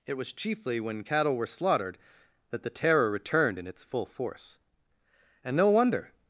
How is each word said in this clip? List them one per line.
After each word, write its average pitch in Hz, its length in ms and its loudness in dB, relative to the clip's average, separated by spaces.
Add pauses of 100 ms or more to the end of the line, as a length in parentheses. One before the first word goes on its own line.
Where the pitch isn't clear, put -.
It 143 80 -4
was 127 180 -8
chiefly 214 460 -4
when 110 240 -6
cattle 151 360 0
were 117 120 -2
slaughtered 131 500 0 (520)
that 120 120 -8
the - 160 -8
terror 156 320 4
returned 104 480 0
in 90 100 -10
its - 180 -14
full 113 220 -4
force. - 520 -10 (840)
And 131 140 -4
no 196 140 6
wonder! 214 420 2 (180)